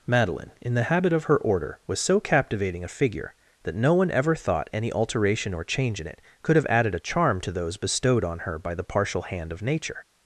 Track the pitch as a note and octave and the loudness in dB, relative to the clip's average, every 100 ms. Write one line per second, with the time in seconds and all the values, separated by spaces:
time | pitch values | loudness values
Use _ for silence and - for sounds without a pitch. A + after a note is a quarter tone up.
0 | - A#2+ G#2 C2 - - A#2+ A#2+ A#2 F3 | 2 2 2 -2 -8 -10 -2 0 2 2
1 | F3+ D#3+ D#3 D3+ - F#2 C#2 - - F2+ | 2 0 2 2 4 0 -2 -10 -6 -4
2 | - G3 - D3+ - G#2 G2 F2 F2 - | 2 0 4 2 2 -2 -2 -4 -10 0
3 | C3+ E2 G1+ _ _ _ - E2+ C3 F3 | 0 0 -10 _ _ _ -8 0 4 4
4 | F#3+ B2+ D3 D#3 - E2 - A2 A#2 F#2 | 4 2 0 0 0 -2 -2 -4 -2 0
5 | A2 A#2 G2+ A2 G#2+ F2 E2 - C3 F#2+ | 0 2 2 2 -2 -6 -4 -2 -2 -2
6 | D#2 - - _ - D#3 C3 A#2 A2+ F2 | -8 -12 -20 _ 2 4 4 2 2 -2
7 | - F3 D#3+ F#2+ G#2 F2+ E2+ E2+ G2 - | -2 0 2 2 -2 -4 -4 -4 -4 0
8 | B2+ A#2+ F2 E2+ - D#2+ E2+ F2 - G2+ | 2 2 0 -4 -6 -6 -6 -6 -2 0
9 | G2+ F#2 - F#2 E2 E2 A2 D#3 - - | 0 -2 -4 -8 -8 -6 -2 -2 -4 -12
10 | - _ | -16 _